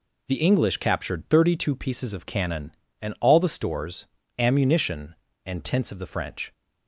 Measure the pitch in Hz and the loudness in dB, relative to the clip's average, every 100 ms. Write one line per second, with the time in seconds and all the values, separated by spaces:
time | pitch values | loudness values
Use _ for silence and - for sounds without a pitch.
0 | _ _ - 135 165 196 107 - 120 92 | _ _ -6 0 4 4 2 0 0 0
1 | - 87 - 156 165 170 - 131 135 123 | -2 -6 2 4 4 2 -2 -4 -4 -4
2 | 117 98 - 107 90 80 73 _ _ _ | -4 -6 -6 -4 -2 -4 -8 _ _ _
3 | 107 - 123 165 170 - 95 76 80 - | -10 0 4 6 4 -2 -2 -4 -4 -8
4 | - _ _ - 120 139 131 160 - 76 | -12 _ _ -2 2 2 2 2 0 -6
5 | 73 - _ _ - 90 - 131 120 95 | -10 -16 _ _ -8 -6 -2 -2 -2 -6
6 | 90 90 73 - - _ _ _ | -8 -6 -8 -10 -14 _ _ _